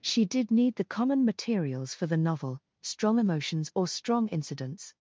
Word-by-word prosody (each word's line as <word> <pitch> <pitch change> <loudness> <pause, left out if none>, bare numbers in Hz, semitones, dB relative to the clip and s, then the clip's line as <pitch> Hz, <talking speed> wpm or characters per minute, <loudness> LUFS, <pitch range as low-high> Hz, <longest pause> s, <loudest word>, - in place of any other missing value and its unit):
She 230 -3 +3
did 235 +3 -1
need 235 +1 +4
the 200 - -1
common 255 +7 +2
materials 155 - -1
for 175 - -3
the 165 0 0
novel, 150 -5 -1 0.2
strong 215 +1 +1
emotions, 160 -6 0
or 185 -2 +1
strong 235 +4 0
incidents.' 145 -1 -7
190 Hz, 165 wpm, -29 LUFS, 155-230 Hz, 0.2 s, need